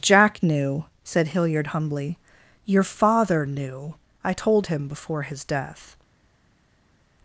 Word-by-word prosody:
"Jack 210 +1 +7
knew," 150 -3 0 0.2
said 165 -3 0
Hilliard 160 -3 0
humbly. 155 0 -4 0.5
"Your 195 -2 +4
father 210 -5 +3
knew. 140 +1 -8 0.3
I 185 - 0
told 210 0 +2
him 150 -4 -4
before 150 +1 -6
his 140 -1 -9
death. 140 -4 -6
155 Hz, 115 wpm, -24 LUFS, 145-190 Hz, 0.5 s, Jack